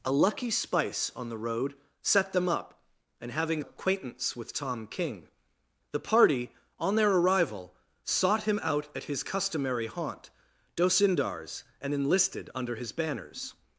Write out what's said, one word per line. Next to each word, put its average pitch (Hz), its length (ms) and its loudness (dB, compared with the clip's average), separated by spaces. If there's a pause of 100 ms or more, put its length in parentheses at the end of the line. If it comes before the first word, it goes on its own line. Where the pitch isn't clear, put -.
A 131 80 0
lucky 196 380 4
spice - 640 -2
on 120 140 -6
the 117 80 -6
road 117 380 -2 (260)
set - 320 0
them 180 160 2
up; - 320 -4 (380)
and 123 120 -8
having 156 300 0
acquaintance - 800 -4
with 117 160 -8
Tom 123 340 -4
King, 110 400 -6 (640)
the 147 80 -4
party, 156 540 4 (260)
on 185 160 0
their 214 160 4
arrival, 175 640 2 (300)
sought 202 400 2
him 208 180 0
out 151 320 0
at 135 100 -6
his 139 180 -4
customary 135 640 -2
haunt, 123 440 -6 (460)
D'Osyndar's, 151 880 2 (160)
and 139 120 -2
enlisted 143 600 0
under 123 200 -2
his 113 180 -6
banners. 127 600 -6 (240)